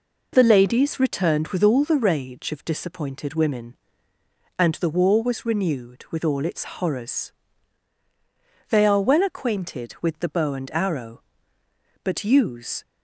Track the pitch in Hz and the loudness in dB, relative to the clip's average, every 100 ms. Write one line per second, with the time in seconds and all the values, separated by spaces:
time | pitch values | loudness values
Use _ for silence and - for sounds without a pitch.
0 | _ _ _ 254 233 202 196 240 285 - | _ _ _ 4 6 6 6 4 0 0
1 | 262 - 175 151 156 185 208 254 294 302 | -2 2 0 2 0 2 4 4 2 2
2 | 220 156 131 127 - 147 - 156 170 - | 2 0 -4 -12 -10 -8 -6 -6 -8 -8
3 | 143 135 143 156 156 127 117 - _ _ | -8 -6 -6 0 -2 -2 -10 -18 _ _
4 | _ _ _ _ _ - 170 160 165 165 | _ _ _ _ _ -2 0 0 -2 2
5 | 185 214 240 233 233 214 180 135 120 123 | 2 2 0 -4 -4 -2 -2 -2 -8 -18
6 | - 160 156 139 156 - - - 175 131 | -8 -4 -2 -2 -4 -6 -14 -4 -4 -4
7 | 117 - - _ _ _ _ _ _ _ | -6 -10 -10 _ _ _ _ _ _ _
8 | _ _ _ _ _ _ _ 214 208 202 | _ _ _ _ _ _ _ 2 4 4
9 | 196 302 381 - 247 202 175 135 117 - | 4 2 2 -2 -4 -4 -6 -8 -10 -4
10 | 170 - 170 175 151 135 135 160 190 147 | -4 -2 -4 -2 -2 -4 -6 -4 -2 -4
11 | 113 117 _ _ _ _ _ _ _ _ | -8 -16 _ _ _ _ _ _ _ _
12 | - - 208 277 190 120 120 - _ _ | -6 -4 2 2 2 -6 -12 -12 _ _